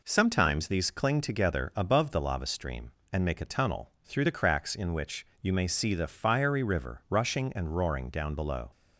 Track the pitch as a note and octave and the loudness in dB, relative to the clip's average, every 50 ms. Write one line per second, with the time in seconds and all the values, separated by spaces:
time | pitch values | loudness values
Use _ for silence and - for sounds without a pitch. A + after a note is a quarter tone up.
0 | _ - - - A3 A#3 A3+ - F2 D#2 D2 D2+ E2+ - G2 F#2 F2+ - - - | _ 0 2 4 4 4 4 4 4 4 4 0 0 0 0 0 0 -2 -2 0
1 | - C3+ D3 D3+ C#3+ - G#2+ A2 G2 E2+ D2+ C2+ C2 - _ G#2 F#2+ F#2 B2+ D3 | 0 2 2 2 0 -2 0 2 2 2 2 0 -4 -4 _ -4 0 4 4 4
2 | D#3+ C#3 - E2 C#2+ C#2 C2 C2+ C2 - - - - C2+ B1 A1+ A1+ A#1 _ _ | 4 2 -2 -2 0 0 -2 -2 -4 -6 -6 -6 -6 -8 -8 -8 -12 -14 _ _
3 | _ _ - F#2+ F#2 E2+ E2 - D#2+ - - - C3+ A2 D2 - A1+ - _ _ | _ _ 0 2 2 2 0 -2 -6 -6 -2 -2 -2 -2 -2 -6 -8 -14 _ _
4 | _ - - C#3+ C#3+ C3+ - - - F2+ D2+ C#2+ - - - - G2 F2 E2+ D#2+ | _ -6 -2 0 0 0 0 2 2 2 2 2 0 -4 -6 -4 -2 -2 0 -2
5 | D2 - - - - _ _ _ - F#2 F#2+ F#2 F2+ F2 - - - A2 G2 E2 | -2 -4 -8 -12 -12 _ _ _ -2 0 2 2 2 0 0 0 0 0 0 0
6 | E2 D2+ - - - A2 A2+ C3 C#3 C#3+ C#3+ C#3 B2+ G#2 F#2+ E2 B1 B1+ A#1 - | -2 -4 -6 -2 0 0 2 2 2 0 0 0 2 2 0 0 0 -4 -12 -12
7 | _ _ F#2+ G#2+ A#2+ - - C#3+ C3 - - G2 F2 D2+ D#2+ F2+ F2+ E2 D2 C2 | _ _ 0 2 2 2 -2 -2 -2 -2 -2 -2 -2 0 0 2 2 2 0 -2
8 | B1+ B1+ C2+ D#2 D2+ D2+ D2 D2 D2+ D2 C#2 B1 A#1 - _ _ _ _ _ | -4 -4 -4 -4 -2 -2 -2 -2 -2 -2 -2 -4 -6 -10 _ _ _ _ _